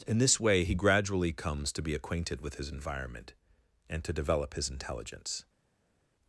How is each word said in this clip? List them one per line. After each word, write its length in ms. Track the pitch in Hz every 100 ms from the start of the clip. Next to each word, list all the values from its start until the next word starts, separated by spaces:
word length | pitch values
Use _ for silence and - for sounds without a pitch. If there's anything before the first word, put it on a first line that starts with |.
| -
In 100 | 110
this 220 | 135 -
way 240 | 113 95
he 120 | 85
gradually 580 | 87 101 101 101 95 85
comes 400 | 78 82 73 71
to 80 | -
be 120 | 78
acquainted 460 | 71 - 85 82 65
with 140 | 73 -
his 140 | 71
environment 640 | 73 69 69 64 58 - _ _ _ _ _ _
and 140 | 82
to 100 | -
develop 400 | 80 73 78 69
his 160 | - 71
intelligence. 720 | 65 - 60 55 - - - - _ _ _ _ _ _ _